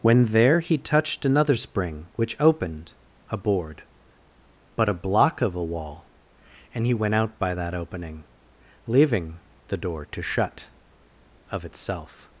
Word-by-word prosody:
When 120 +2 +7
there, 115 +8 +6
he 165 -1 +1
touched 150 +1 0
another 145 +1 +4
spring, 90 - -5
which 115 -1 -1
opened, 90 - +2 0.4
a - - -3
board, 90 -6 -2 0.9
but 110 -2 +2
a 105 - 0
block 95 - +2
of 105 -8 +1
a 90 - -3
wall, 80 -3 -8 0.6
and 115 0 -1
he 125 - +3
went 110 -2 0
out 110 0 +1
by 95 -3 -1
that 90 0 -5
opening, 85 -3 -8 0.6
leaving 115 - +3 0.3
the - - -3
door 80 -4 -6
to - - -9
shut - - -2 0.8
of - - -5
itself. - - -7
105 Hz, 145 wpm, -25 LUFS, 85-125 Hz, 0.9 s, When